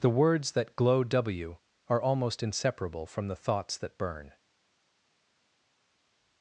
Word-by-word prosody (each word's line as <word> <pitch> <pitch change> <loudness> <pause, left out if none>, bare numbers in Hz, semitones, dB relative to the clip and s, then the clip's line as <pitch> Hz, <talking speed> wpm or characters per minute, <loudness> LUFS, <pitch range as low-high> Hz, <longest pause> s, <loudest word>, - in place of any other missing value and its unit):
The" 130 - +6
words 150 +3 +4
that 120 - -1
glow 125 +1 +5
w 105 -9 -1 0.3
are 120 -1 +3
almost 130 -3 +1
inseparable 100 -8 -2
from 105 +4 -6
the" 95 - -4
thoughts - - -2
that - - -10
burn." 75 -6 -6
120 Hz, 120 wpm, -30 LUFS, 90-130 Hz, 0.3 s, The